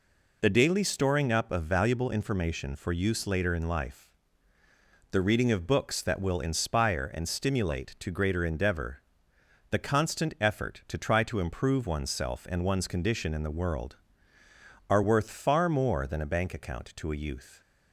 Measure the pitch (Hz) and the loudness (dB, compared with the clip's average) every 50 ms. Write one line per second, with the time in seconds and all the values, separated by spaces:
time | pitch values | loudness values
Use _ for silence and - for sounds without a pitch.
0 | _ _ _ _ _ _ _ _ - 107 95 117 131 165 185 208 190 - - - | _ _ _ _ _ _ _ _ 0 4 6 6 6 6 4 2 0 0 0 0
1 | 143 135 143 147 143 123 113 113 113 - - 90 78 78 92 87 101 120 127 117 | 2 2 4 2 2 2 2 0 0 0 -4 -4 0 2 2 4 4 4 2 0
2 | 127 127 - 107 - - 107 92 85 82 80 - - 69 69 - - 90 87 87 | 0 0 0 -2 -2 0 -2 0 0 -2 -2 -4 -6 -8 -8 -6 -4 -4 -2 0
3 | 92 110 113 - - 101 98 92 87 90 87 85 80 82 85 80 67 69 - - | 0 0 0 -2 -2 -2 -2 0 0 0 0 0 -2 -2 -2 -2 -4 -6 -10 -18
4 | - _ _ _ _ _ _ _ _ _ _ _ _ _ _ _ _ _ _ _ | -20 _ _ _ _ _ _ _ _ _ _ _ _ _ _ _ _ _ _ _
5 | _ _ - 98 90 98 113 117 123 120 113 95 82 - 135 - - - - - | _ _ 0 2 4 4 4 4 4 4 2 0 2 0 0 0 0 -2 -8 -4
6 | - 95 - - 95 95 90 87 69 82 80 - - - - 117 117 110 92 69 | -2 -2 -2 -2 -2 -2 -2 0 -2 -2 -2 -2 -4 0 0 2 2 2 0 -2
7 | 67 - - 78 82 - - - - 139 139 127 107 82 69 65 65 - - _ | -4 -6 -6 -6 -6 -4 -6 -2 -2 0 0 0 0 0 -2 -4 -6 -10 -14 _
8 | - 101 85 92 98 98 92 90 85 82 80 73 95 104 95 78 64 60 - - | -8 -6 -2 0 0 0 0 0 -2 -2 0 2 2 0 0 0 -6 -8 -10 -14
9 | _ _ _ _ _ _ _ _ _ _ _ _ _ _ - 104 - - 147 143 | _ _ _ _ _ _ _ _ _ _ _ _ _ _ -4 -4 -2 0 2 2
10 | 160 - - - 165 160 - _ 107 107 - - - 53 - - _ - - 87 | 2 0 -2 -2 -4 -4 -2 _ 0 0 2 0 -8 -10 -10 -14 _ -8 -8 -6
11 | - - 110 110 113 - - 101 87 82 - - - 131 135 135 117 90 80 73 | 0 2 2 2 2 0 -2 -2 -2 -2 -2 0 0 2 2 0 0 -2 -2 -2
12 | 67 - - - 65 64 62 - - - 90 87 87 95 98 95 90 - - 90 | -2 -4 -4 -4 -4 -4 -4 -8 -6 -6 -4 -2 0 0 0 0 -2 -2 -4 -2
13 | 82 90 90 - - 82 78 76 78 78 76 82 90 90 80 62 58 64 - _ | 0 0 -2 -2 -4 -4 -4 -2 -4 -4 -4 -2 -2 -2 -2 -2 -6 -8 -12 _
14 | _ _ _ _ _ _ _ _ - - - - - - - - _ - 98 104 | _ _ _ _ _ _ _ _ -20 -20 -20 -20 -20 -20 -20 -20 _ 2 4 4
15 | 101 101 113 110 - - - - - - 143 160 175 175 160 131 131 127 95 69 | 6 6 4 4 4 0 -12 -2 0 2 2 4 2 2 2 2 2 2 2 0
16 | 69 69 76 78 78 73 85 85 90 90 - 76 - - 65 60 - - - - | -2 -2 -2 -4 -2 0 0 -2 -2 -2 -6 -10 -8 -8 -8 -10 -10 -14 -14 -8
17 | - 80 76 73 76 76 67 65 - - - - _ _ _ _ _ _ | -6 -4 -4 -4 -4 -6 -6 -8 -12 -20 -20 -20 _ _ _ _ _ _